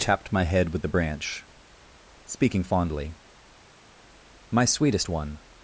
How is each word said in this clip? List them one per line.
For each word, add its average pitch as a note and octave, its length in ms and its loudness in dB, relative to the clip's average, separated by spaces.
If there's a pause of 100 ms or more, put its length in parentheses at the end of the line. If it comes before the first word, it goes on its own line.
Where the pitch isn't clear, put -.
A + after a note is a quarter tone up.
Tapped - 300 0
my F#2 140 2
head F2 280 2
with E2+ 100 -2
the D#2 140 -4
branch, D#2 540 -2 (800)
Speaking G#2 380 0
fondly, D#2+ 500 -2 (1400)
My A#2+ 140 2
sweetest A#2+ 440 0
one D2+ 340 -4 (240)